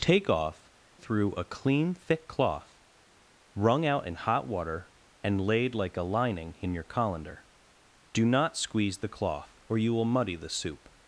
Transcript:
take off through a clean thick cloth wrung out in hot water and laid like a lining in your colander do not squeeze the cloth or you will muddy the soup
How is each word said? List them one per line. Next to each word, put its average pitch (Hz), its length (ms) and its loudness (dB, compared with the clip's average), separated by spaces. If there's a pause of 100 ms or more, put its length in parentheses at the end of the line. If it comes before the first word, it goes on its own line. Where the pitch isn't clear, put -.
take 190 300 4
off 80 400 -2 (240)
through 104 360 0
a 90 120 -4
clean 151 520 0
thick - 320 -4
cloth 87 520 -2 (760)
wrung 113 280 4
out 143 220 0
in 87 80 -6
hot 113 320 -2
water 85 460 -6 (320)
and 98 180 2
laid 113 320 2
like 95 240 -2
a 87 60 -2
lining 92 580 -2
in 90 140 -2
your 82 80 -6
colander 92 600 -4 (680)
do 113 140 4
not 143 280 2
squeeze 101 440 -2
the 107 80 -6
cloth 80 600 -6
or 113 120 0
you 113 120 2
will 113 140 2
muddy 117 300 0
the 80 140 -12
soup - 380 -8 (200)